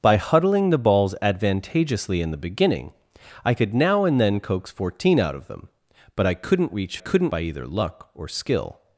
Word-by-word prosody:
By 105 Hz, -1 st, +6 dB
huddling 190 Hz, -, +3 dB
the 155 Hz, -, +4 dB
balls 100 Hz, -4 st, +3 dB
advantageously 100 Hz, -, -1 dB
in 80 Hz, -1 st, -4 dB
the 80 Hz, -, -7 dB
beginning, 85 Hz, +5 st, -1 dB, 0.5 s
I 120 Hz, -, +4 dB
could 115 Hz, -2 st, -1 dB
now 190 Hz, +9 st, +3 dB
and 150 Hz, -7 st, +3 dB
then 100 Hz, -3 st, +2 dB
coax 95 Hz, -2 st, -5 dB
fourteen 135 Hz, -, +1 dB
out 70 Hz, -4 st, -1 dB
of 70 Hz, -, -16 dB
them, -, -, -15 dB, 0.5 s
but 95 Hz, -, +1 dB
I 90 Hz, -, +2 dB
couldn't 175 Hz, -, 0 dB
reach 100 Hz, -3 st, -6 dB
couldn't 180 Hz, -4 st, 0 dB
by 85 Hz, -, -3 dB
either 75 Hz, -7 st, -7 dB
luck -, -, -5 dB
or -, -, -12 dB
skill. -, -, -4 dB
105 Hz, 185 wpm, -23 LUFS, -, 0.5 s, By